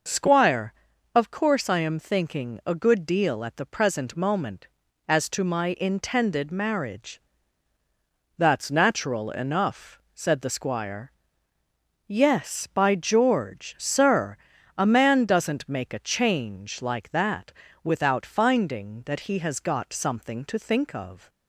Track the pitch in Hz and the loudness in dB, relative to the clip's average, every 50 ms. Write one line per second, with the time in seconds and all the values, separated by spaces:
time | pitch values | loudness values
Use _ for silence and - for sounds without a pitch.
0 | _ - - - - 277 277 277 240 175 135 117 107 107 _ _ _ _ _ _ | _ -6 -6 0 4 6 6 8 8 6 4 2 -4 -8 _ _ _ _ _ _
1 | _ _ _ 233 220 _ - - 320 302 285 254 - - 185 170 160 156 160 156 | _ _ _ 2 2 _ -4 0 2 2 2 2 2 0 0 0 0 0 -2 -4
2 | - - 202 190 170 - - 147 123 120 117 - _ - 170 156 - 226 233 196 | -4 -2 -2 -2 -2 -2 -4 -6 -6 -6 -10 -8 _ -6 -4 2 4 4 4 4
3 | 160 147 175 196 208 165 120 107 113 117 _ - 180 _ - - 220 202 - 151 | 2 -2 0 0 0 0 -2 -4 -6 -8 _ -10 -12 _ -2 0 0 0 2 -2
4 | 131 120 - 165 185 202 208 190 147 110 95 87 - _ _ _ _ _ _ _ | -6 -6 -4 -4 -2 -2 -2 -2 -4 -6 -8 -12 -18 _ _ _ _ _ _ _
5 | _ - 156 156 - - - - 190 180 170 170 175 180 185 - - 190 190 196 | _ 0 0 2 2 -2 -4 -2 -2 -2 -2 -2 -2 -4 -4 -2 -2 -2 -2 -4
6 | - - - 247 233 214 156 143 147 147 175 185 208 220 220 190 143 113 95 110 | -4 -2 -2 0 0 0 -2 -2 -4 -4 -6 -6 -4 -4 -4 -4 -6 -6 -8 -12
7 | - - - _ _ _ _ _ _ _ _ _ _ _ _ _ _ _ _ _ | -14 -18 -18 _ _ _ _ _ _ _ _ _ _ _ _ _ _ _ _ _
8 | _ _ _ _ _ _ _ - 170 160 135 - - - 139 156 180 220 220 - | _ _ _ _ _ _ _ 2 2 2 2 2 -2 -2 2 4 4 4 2 0
9 | - 143 123 110 107 110 - - 127 135 151 180 202 147 - - - - - _ | -4 -4 -4 -4 -4 -6 -6 -6 -4 -2 -2 0 -2 -2 -4 -8 -20 -20 -20 _
10 | _ _ _ - - 175 156 131 - 127 - - - 135 127 113 107 98 101 104 | _ _ _ -6 0 0 0 0 -2 -6 -6 -4 -4 -4 -4 -4 -4 -6 -8 -10
11 | 117 - _ _ _ _ _ _ _ _ _ _ _ _ _ _ _ _ _ _ | -12 -14 _ _ _ _ _ _ _ _ _ _ _ _ _ _ _ _ _ _
12 | _ - 202 220 269 294 262 170 - - - - - - _ 190 196 196 202 175 | _ -6 2 2 4 4 4 0 -2 -6 -10 -10 -10 -4 _ 2 4 4 4 2
13 | - - 208 226 247 254 220 147 107 98 95 - - - - _ - - - - | 0 2 4 4 6 4 4 2 0 -6 -10 -16 -18 -18 -14 _ -6 -2 2 4
14 | 277 277 240 156 101 101 101 _ _ _ _ _ _ _ _ - 190 208 226 254 | 4 6 4 2 0 -4 -10 _ _ _ _ _ _ _ _ 0 2 4 6 6
15 | 269 277 277 262 240 196 190 175 - - 151 135 - - 139 127 123 _ - 107 | 6 6 6 4 4 4 2 2 2 0 -4 -6 -6 -6 -4 -6 -4 _ -8 -10
16 | _ - - - 247 226 190 147 117 107 101 92 101 107 - - 123 120 120 117 | _ -6 -2 0 2 2 2 0 -2 -6 -10 -12 -12 -12 -12 -6 -4 -4 -4 -4
17 | - - - 160 190 214 185 92 - - _ - - - _ _ _ 165 165 - | -6 -4 -2 -2 0 0 -2 -6 -10 -18 _ -20 -20 -20 _ _ _ -2 -2 0
18 | 147 139 131 123 - - - - 220 247 254 240 202 147 127 107 101 104 107 117 | 2 0 0 0 -4 -4 0 2 4 4 4 2 0 -2 -4 -8 -8 -10 -12 -12
19 | 120 - 143 - - - 196 190 156 165 131 - _ 175 151 123 - _ - - | -8 -8 -8 -6 -4 -4 -4 -2 -2 -4 -4 -4 _ -2 -2 -2 -4 _ -10 -4
20 | - 151 123 110 - - 117 117 139 - - 214 - - 220 247 294 - - 117 | -2 -2 -4 -4 -8 -8 -8 -8 -8 -6 -8 -8 -2 -2 -2 -2 -2 -4 -8 -12
21 | 95 90 92 87 - _ _ _ _ | -12 -12 -16 -20 -20 _ _ _ _